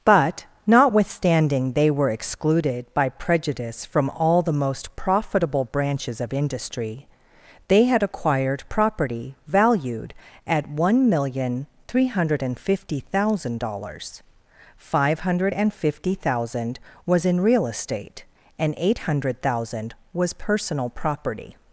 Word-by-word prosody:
But, - - +5 0.2
notwithstanding 180 - +4
they 150 +3 +4
were 140 -2 +1
excluded 140 +3 -1
by 140 -2 +2
prejudice 135 -5 -2
from 140 -3 +1
all 165 +4 +3
the 165 -2 -1
most 135 -2 -3
profitable 185 -8 0
branches 140 -1 -3
of 120 +1 -5
industry, 130 -3 -4 0.6
they 205 +5 +7
had 240 -4 +3
acquired 135 -7 0
property 135 - -1
valued 190 - +2 0.3
at 150 -4 0
one 190 - +3
million 135 - -1 0.2
three 255 +1 +2
hundred 170 - 0
and 125 -2 -3
fifty 190 -6 -2
thousand 195 - -1
dollars; 105 -3 -8 0.5
five 150 +3 0
hundred 185 +2 0
and 205 +3 0
fifty 155 +5 -2
thousand 120 -6 -3 0.3
was 180 0 +2
in 180 -1 +2
real 230 +4 +4
estate, 115 - -7 0.3
and 155 -1 0
eight 200 +8 +1
hundred 135 -5 -2
thousand 115 -3 -3 0.2
was 180 0 -1
personal 195 - -2
property. 145 +4 -6
150 Hz, 125 wpm, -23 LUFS, 130-185 Hz, 0.6 s, they